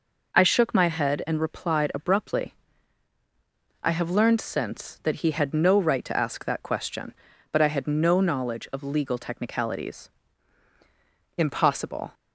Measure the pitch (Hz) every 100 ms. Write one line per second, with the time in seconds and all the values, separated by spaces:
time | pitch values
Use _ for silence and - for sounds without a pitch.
0 | _ _ _ - 185 - 233 190 175 156
1 | 143 147 - 156 156 - 175 156 151 147
2 | - 202 - 123 - _ _ _ _ _
3 | _ _ _ _ _ _ _ _ - 165
4 | 170 185 226 226 - 151 107 - - -
5 | 160 - 160 147 143 151 170 202 165 135
6 | - - 117 - - 123 - 117 - -
7 | - - - _ _ 156 151 147 139 151
8 | 165 180 190 135 123 117 - 139 139 151
9 | 139 123 - 120 120 - 117 87 - -
10 | - _ _ _ _ _ _ _ _ _
11 | _ _ _ - 156 - 156 - - -
12 | - _ _